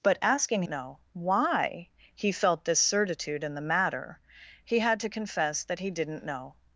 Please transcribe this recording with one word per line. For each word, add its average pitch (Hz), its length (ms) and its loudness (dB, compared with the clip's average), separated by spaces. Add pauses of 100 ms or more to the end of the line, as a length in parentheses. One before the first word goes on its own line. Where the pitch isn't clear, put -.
But 196 160 6
asking 220 480 2
know 139 340 -8 (140)
why 185 720 0 (260)
he 202 160 0
felt 175 340 2
this 170 140 2
certitude 170 640 0
in 147 120 -4
the 147 140 -4
matter 165 500 0 (440)
he 233 180 0
had 226 200 2
to 220 80 -4
confess 175 540 -2
that 175 160 -4
he 190 100 -4
didn't 156 340 -4
know. 139 340 -8 (180)